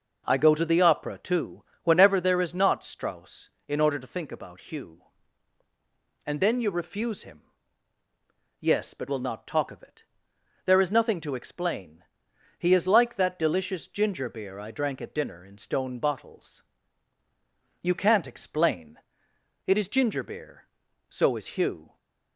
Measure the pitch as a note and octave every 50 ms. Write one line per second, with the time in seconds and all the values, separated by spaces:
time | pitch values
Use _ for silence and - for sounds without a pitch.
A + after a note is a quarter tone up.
0 | _ _ _ _ _ - B2+ C3+ C#3 D#3 D#3 C#3+ D#3+ D3+ E3 E3+ F3+ E3+ D3+ -
1 | - A#2+ G2+ F#2 - - F3+ E3+ C3 F#2+ F2 G#2+ _ _ _ _ _ E3+ D#3+ E3
2 | F#3+ G3+ G3 F#3 E3 F#3 F3+ F3 F3+ D#3+ E3+ F3+ G3 F#3 C3+ A2+ - - - -
3 | - G#2+ F#2 F2 F2 - - - - - _ _ _ - D3 D3 D#3 D3+ D3 C3+
4 | B2 - - F#3 D#3+ B2+ B2 - G2+ F#2 F2+ - - - D#3+ D3 A2 E2+ D#2+ E2
5 | _ _ _ _ _ _ _ _ _ _ _ _ _ _ _ _ _ _ _ _
6 | _ _ _ _ _ D3+ D3 C#3+ E3 G#3+ A#3+ B3+ A#3 G#3 E3+ F3 E3 - - G3+
7 | A3+ A#3+ G#3 - - - D#2 D2+ _ _ _ _ _ _ _ _ _ _ _ _
8 | _ _ _ _ _ _ _ _ _ _ _ _ D#3 D#3+ D3 A2+ - - - -
9 | C#3 A#2 C#3 C3 B2+ B2+ A2+ - _ - - D#3+ D3+ - G#2 F2+ - - _ -
10 | _ _ _ _ _ _ _ _ _ _ _ _ _ - F#3 F#3 F#3+ E3 G3+ A#3
11 | A3+ A#3 G3+ E3+ - D3+ C3 B2 - - - - F3 F3 D3 G#2+ F#2 D#2 D#2 F2
12 | _ _ _ _ _ _ _ _ _ _ _ _ - F3+ F3+ F3+ - F#3 G3 A#3
13 | A#3+ A#3+ - - F#3 F3+ F3+ - D#3+ D#3 D#3+ F#3+ F#3 - G3 D#3+ - - _ G3
14 | G#3 G#3+ F#3 C3+ C3 A#2 - A2+ G#2 F#2+ F#2+ G2 G#2 A2 A2+ D3 D3 C#3+ C3+ -
15 | B2+ G#2 _ D3+ C#3+ A2+ F2 F2 F2+ G2 G2 G2+ - - - C3+ C3 C3 B2+ A#2+
16 | B2+ D3 C#3+ - - D#2+ D#2 - - - - - _ _ _ _ _ _ _ _
17 | _ _ _ _ _ _ _ _ _ _ _ _ _ _ _ _ - F3 F3+ -
18 | - G3+ A3+ G3 C#3+ B2 - - - - - D3+ E3 D#3+ A2+ E2+ D#2+ D2+ D#2 -
19 | _ _ _ _ _ _ _ _ _ _ _ _ _ - F#3+ G#3 G3 - - C4
20 | C4 A3+ E3 C#3 A2+ - G#2 F2+ D#2 D2+ D2+ - _ _ _ _ _ _ _ _
21 | _ _ - - E3+ C#3 B2 A2 - - - F#3 F3+ C#3 G2 D#2+ D2+ - _ _
22 | _ _ _ _ _ _ _